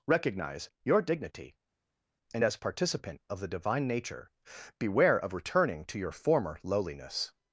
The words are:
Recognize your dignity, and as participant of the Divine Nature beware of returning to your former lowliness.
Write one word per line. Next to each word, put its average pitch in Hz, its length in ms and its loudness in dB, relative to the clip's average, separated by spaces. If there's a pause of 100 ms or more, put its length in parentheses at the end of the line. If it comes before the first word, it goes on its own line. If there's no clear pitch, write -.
Recognize 95 640 0 (120)
your 180 200 4
dignity, 110 520 -4 (760)
and 117 100 2
as 110 160 4
participant - 720 -4
of 98 100 -6
the 95 80 -6
Divine 104 400 -2
Nature 117 440 -6 (480)
beware 120 400 4
of 92 160 -4
returning 92 500 0
to - 140 -8
your 90 120 -2
former 110 520 0
lowliness. 82 720 -4 (200)